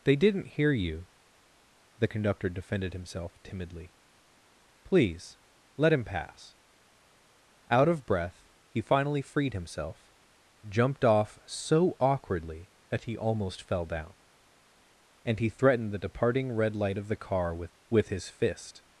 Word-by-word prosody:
"They 135 - +7
didn't 195 +2 +3
hear 150 0 +5
you," 90 - -2 0.9
the - - +3
conductor 105 -3 -1
defended 95 0 -5
himself 90 -1 -10
timidly. 90 -2 -12 0.9
"Please, 85 +1 +2 0.4
let 160 +3 +6
him 140 -6 +3
pass." 95 -6 -9 1.1
Out 125 +5 +7
of 165 -7 +2
breath, 85 -3 -2 0.2
he 115 - -3
finally 140 +3 +2
freed 135 -1 -1
himself, 85 -4 -9 0.6
jumped 125 +6 +2
off 105 -2 +5
so 165 +3 +2
awkwardly 95 - -1 0.2
that - - -3
he 115 - -6
almost 105 -4 -2
fell 95 -4 -3
down 80 -1 -8 1.1
and 115 -1 -1
he 115 -1 +2
threatened 115 -1 +4
the 105 - -5
departing 125 +6 0
red 110 -1 +1
light 100 -1 -1
of 105 -1 -6
the 110 - -1
car 90 -3 -2
with 85 0 -9 0.2
with 110 -2 +4
his 95 -4 -5
fist. - - -4
105 Hz, 135 wpm, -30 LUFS, 90-130 Hz, 1.1 s, They